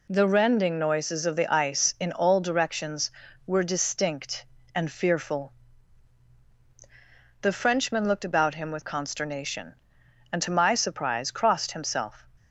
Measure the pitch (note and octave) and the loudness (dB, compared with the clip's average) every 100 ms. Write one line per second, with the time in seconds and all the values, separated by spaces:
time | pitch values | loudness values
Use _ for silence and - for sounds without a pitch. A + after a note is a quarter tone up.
0 | - F#3+ G3 G3+ A3+ A#3 F#3 E3 D#3 D#3 | 0 2 4 6 4 4 2 0 0 0
1 | D3+ E3 E3 D#3 - D#3 C#3+ C#3 - - | -2 -2 -2 0 2 2 2 0 -2 -2
2 | F3+ - F3 F#3+ F3+ E3 D#3+ - D#3 D3+ | -6 2 4 4 2 0 0 -2 -8 -6
3 | - - - - - F#3+ F3+ F#3 - - | -8 -10 -20 -18 -2 0 0 -2 -2 -2
4 | F#3 C#3+ - - - - - F3+ E3 - | -2 -2 -8 -12 -12 -20 -6 -4 -4 0
5 | F3+ E3 - D3 C#3 - - - _ - | 2 2 0 -6 -6 -18 -20 -20 _ -20
6 | - _ _ - _ _ _ - - - | -20 _ _ -20 _ _ _ -20 -20 -20
7 | - - - _ G3+ F#3 A#3+ B3+ - A3+ | -20 -20 -20 _ -2 2 2 2 0 -2
8 | G#3 G3+ F#3+ E3 D#3 D3+ D#3 D#3 - D3 | 0 -2 0 2 2 0 -8 -8 -6 -6
9 | C#3+ - D3+ C#3+ C#3+ - E2 - _ _ | -6 -6 -6 -6 -8 -10 -12 -20 _ _
10 | _ _ _ F3 F3 F3 F3 A#3 - - | _ _ _ -4 0 2 2 2 -2 -4
11 | C#3 A#2 C3+ - A3+ F#3+ - E3 D3+ C3+ | -4 -2 -4 0 2 2 -2 -6 -4 -4
12 | G#2+ - - - _ | -6 -10 -20 -20 _